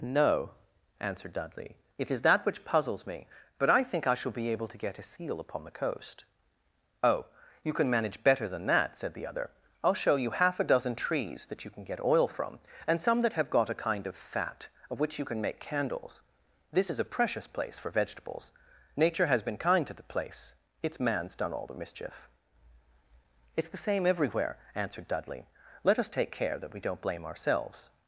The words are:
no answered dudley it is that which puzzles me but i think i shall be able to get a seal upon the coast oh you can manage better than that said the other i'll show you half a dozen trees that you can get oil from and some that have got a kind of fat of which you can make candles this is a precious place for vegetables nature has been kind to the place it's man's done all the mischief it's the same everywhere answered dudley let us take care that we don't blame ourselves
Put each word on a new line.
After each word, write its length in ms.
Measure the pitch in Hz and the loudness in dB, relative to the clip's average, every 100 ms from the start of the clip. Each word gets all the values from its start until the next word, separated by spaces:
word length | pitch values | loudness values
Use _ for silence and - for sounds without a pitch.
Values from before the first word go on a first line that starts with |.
no 480 | 123 139 139 78 80 - _ _ _ _ | 2 4 6 4 0 -12 _ _ _ _
answered 340 | 104 92 90 | -6 -6 -6
dudley 440 | 90 80 - - - _ - | -6 -6 -10 -14 -16 _ -8
it 100 | 131 | -4
is 140 | 127 | 4
that 200 | 160 202 | 6 6
which 220 | - - | 2 -4
puzzles 400 | - 160 139 98 | 2 2 2 -6
me 220 | - 82 - - - _ | -6 -10 -12 -20 -20 _
but 100 | 139 | 4
i 140 | 208 | 4
think 240 | 254 170 139 | 2 0 2
i 80 | |
shall 160 | 123 135 | 2 0
be 180 | 113 117 | -2 -2
able 180 | 110 113 | -2 -4
to 100 | 104 | -6
get 200 | 104 95 | -6 -6
a 60 | |
seal 360 | - - 165 85 | -14 -10 -6 -6
upon 240 | - 85 | -6 -10
the 140 | 78 - | -10 -4
coast 480 | 131 - - - - _ _ _ _ _ _ _ | -4 -4 -10 -18 -20 _ _ _ _ _ _ _
oh 240 | 123 87 - - - - | 4 4 -2 -20 -20 -8
you 80 | 156 | -4
can 160 | 156 135 | 2 2
manage 360 | 120 107 - | 2 0 4
better 240 | 135 135 104 | 4 6 0
than 180 | 87 | -4
that 320 | 98 160 80 - | 0 2 0 -4
said 160 | 87 | -6
the 140 | 87 78 | -6 -6
other 240 | 73 - _ _ _ | -6 -8 _ _ _
i'll 100 | 170 | 0
show 220 | 196 185 | 2 2
you 160 | 143 120 | 4 2
half 280 | - 180 180 | 2 2 2
a 40 | |
dozen 320 | 170 131 123 | 4 4 4
trees 500 | 117 - 156 95 64 | -4 -2 -2 -4 -8
that 180 | - - | -10 -10
you 80 | 101 | -10
can 120 | - | -12
get 200 | 98 92 | -8 -2
oil 240 | 117 160 131 | 4 4 4
from 300 | - - - - - - | 0 -6 -8 -20 -8 -2
and 120 | 165 | 2
some 220 | 233 233 | 4 4
that 120 | 233 | 2
have 180 | - 139 | 2 2
got 180 | 123 113 | 4 2
a 60 | |
kind 320 | 113 - 104 95 | -2 -2 -2 -4
of 80 | |
fat 540 | - - 110 85 - - _ - | -10 -6 -4 -4 -6 -12 _ -10
of 100 | 123 | -2
which 200 | 151 - | -2 -2
you 60 | |
can 140 | 139 113 | -4 -2
make 200 | 104 - | -2 -4
candles 640 | - 147 139 95 - - _ _ _ _ _ | -6 -4 -2 -4 -8 -18 _ _ _ _ _
this 200 | 165 190 | 0 0
is 120 | 120 | -2
a 140 | 104 | -2
precious 340 | - 240 - - | 0 0 0 -6
place 280 | - 57 - | -6 -6 -6
for 140 | 85 | 0
vegetables 640 | 104 104 - - - - _ _ - _ | 0 0 -2 -8 -8 -10 _ _ -20 _
nature 320 | - 165 170 160 | 2 2 4 2
has 160 | 123 | 2
been 140 | 104 104 | 0 -2
kind 280 | 170 185 | 2 2
to 80 | 143 | 2
the 100 | - | -8
place 520 | - 95 80 - - _ _ _ | -4 -4 -4 -10 -14 _ _ _
it's 200 | 160 - | -6 0
man's 340 | 123 98 87 | 0 0 -4
done 160 | - 90 | -4 -2
all 160 | 64 52 | -2 -6
the 80 | |
mischief 540 | 65 85 - - - - _ _ _ - - _ _ _ - _ _ _ - | -8 -10 -8 -10 -10 -20 _ _ _ -20 -20 _ _ _ -20 _ _ _ -4
it's 120 | - | -4
the 160 | 185 | -6
same 220 | - 202 180 | -2 2 2
everywhere 520 | 175 139 110 73 - - | 4 2 2 0 -4 -10
answered 340 | - 101 - 85 | -6 -4 -6 -4
dudley 400 | 82 78 65 - _ - - | -4 -4 -10 -12 _ -20 0
let 160 | 175 220 | 4 4
us 80 | - | 2
take 240 | - - | 0 -2
care 260 | - 95 69 | 0 -2 -2
that 160 | 82 | -6
we 60 | 101 | -6
don't 220 | 101 90 | -4 -2
blame 240 | 98 85 | -4 -4
ourselves 640 | 80 80 - 95 55 - - _ | -6 -4 0 0 -2 -12 -16 _